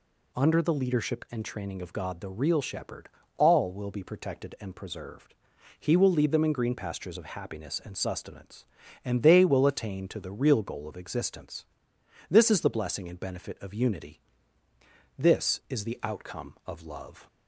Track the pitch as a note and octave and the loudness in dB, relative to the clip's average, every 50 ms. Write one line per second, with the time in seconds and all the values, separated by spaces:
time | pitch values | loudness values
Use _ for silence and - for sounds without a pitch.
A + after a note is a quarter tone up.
0 | _ _ _ _ _ _ _ B2+ C3+ D#3 D#3+ E3 D3+ E3+ D#3 C#3 C3 B2 B2 A#2 | _ _ _ _ _ _ _ 2 4 4 4 4 2 2 0 0 0 0 0 0
1 | - - A#2+ A#2 - _ - A2 G#2+ - - A2 G2+ G2+ F#2+ F#2 F2+ F2 - G#2+ | 0 -2 -6 -6 -6 _ -8 -8 -8 -6 -6 -6 -6 -6 -6 -6 -8 -6 -6 -4
2 | F#2+ F#2 F2 E2+ G2+ F#2+ F#2+ G2+ C3+ E3 E3+ D3 - - - - - - - - | -4 -4 -4 -6 -8 -10 -4 -2 0 2 2 0 0 -4 -8 -10 -10 -12 -14 -16
3 | - - _ _ _ _ _ - D3+ D#3+ F3 D3 G#2+ F2+ F#2 G2 G#2 G2+ G2+ G#2 | -16 -20 _ _ _ _ _ 4 4 6 6 4 2 0 -4 -6 -6 -6 -6 -6
4 | F#2 - A2 - - G2 E2+ - - E2+ - _ G#2 G2 F2+ - G#2 F2+ D#2+ D#2+ | -8 -8 -10 -8 -6 -8 -8 -8 -10 -12 -12 _ -12 -12 -10 -10 -10 -10 -8 -10
5 | D2 C#2+ C2 - - _ _ _ _ _ _ _ _ - - _ - - D#3+ F3+ | -10 -12 -12 -16 -20 _ _ _ _ _ _ _ _ -20 -20 _ 0 2 4 6
6 | F#3+ F#3+ F3 D#3 D3+ C#3+ C#3+ D3+ D#3 D#3 D3+ - A#2+ A#2+ B2 - - E2+ D#2+ - | 6 4 4 4 2 4 4 2 2 2 0 0 0 -2 -2 -2 -4 -6 -6 -6
7 | - F#2 E2 F2 D#2+ - - G#2 G2 - D#2+ D#2 D#2 D2 - - - G#2 G2 - | -8 -10 -10 -10 -10 -10 -10 -10 -10 -10 -10 -12 -10 -10 -10 -10 -10 -10 -8 -4
8 | - A2 F#2+ - - - D#2 C#2+ - _ - - _ _ _ _ - - - - | -4 -2 -4 -4 -8 -12 -14 -14 -18 _ -20 -20 _ _ _ _ -20 -20 -20 -10
9 | _ B2+ B2 A#2+ A2+ D3+ F3 F3+ F#3+ E3+ C#3 B2+ C3+ C#3+ C#3 - - G#2+ F#2+ F#2+ | _ -2 0 6 8 8 10 10 8 6 6 4 4 4 2 0 -6 -6 -4 -6
10 | F#2+ F#2+ - G#2+ F2 F#2 G2+ G#2+ C3+ D3+ D3 A2+ G2 - D2+ D2 D2 D2+ C#2+ F2+ | -6 -6 -8 -8 -8 -8 -4 2 4 6 6 4 4 -4 -8 -8 -8 -10 -12 -12
11 | F2+ - - - - - - D#2+ C#2 - - - _ _ _ _ _ _ _ _ | -12 -6 -6 -4 -4 -4 -10 -12 -16 -16 -18 -20 _ _ _ _ _ _ _ _
12 | _ _ _ - - _ D#3 A3 A3 - A3 E3+ - C#3 - A2+ G2+ F#2 - - | _ _ _ -20 -8 _ 6 6 6 6 2 4 2 0 0 0 -2 -2 -4 -6
13 | F#2 F2 F2+ F#2 - F#2 F#2 F#2 - G#2 - _ - F#2 F#2+ G#2+ B2 B2 G2 D#2 | -6 -8 -8 -6 -6 -8 -8 -8 -10 -10 -10 _ -10 -10 -2 0 0 0 0 -2
14 | - D2+ E2 _ _ _ _ _ _ _ _ _ _ _ _ _ _ _ _ _ | -8 -14 -18 _ _ _ _ _ _ _ _ _ _ _ _ _ _ _ _ _
15 | _ _ _ - C3 E3+ D3 - - - - - _ _ C3+ G#2+ G2+ A2+ A#2 - | _ _ _ 4 6 6 6 6 2 -4 -4 -4 _ _ -6 -6 -4 -6 -6 -4
16 | - G#2+ G#2+ - - - - E2 C#2+ D2 - _ _ - F2 E2 E2 D#2+ D2 C#2+ | -4 -6 -6 -6 -8 -10 -10 -10 -10 -12 -16 _ _ -12 -12 -10 -10 -12 -10 -10
17 | C#2 C#2+ D2+ - - _ _ _ _ | -12 -14 -16 -20 -20 _ _ _ _